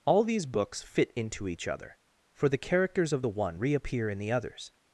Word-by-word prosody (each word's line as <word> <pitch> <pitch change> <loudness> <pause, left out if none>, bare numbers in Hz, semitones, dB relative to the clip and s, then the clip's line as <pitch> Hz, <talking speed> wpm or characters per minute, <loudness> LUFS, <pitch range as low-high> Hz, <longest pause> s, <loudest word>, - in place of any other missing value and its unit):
All 210 - +7
these 225 -5 0
books 105 -7 -2
fit - - +1
into 110 -3 -4
each 85 -2 -5
other, - - -6 0.4
for 145 - +3
the 140 - +2
characters 180 +2 +2
of 140 -3 +1
the 125 - +1
one 95 -5 -3
reappear 130 -2 0
in 100 -1 -4
the 105 +3 -3
others. 125 - -3
125 Hz, 205 wpm, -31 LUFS, 105-155 Hz, 0.4 s, All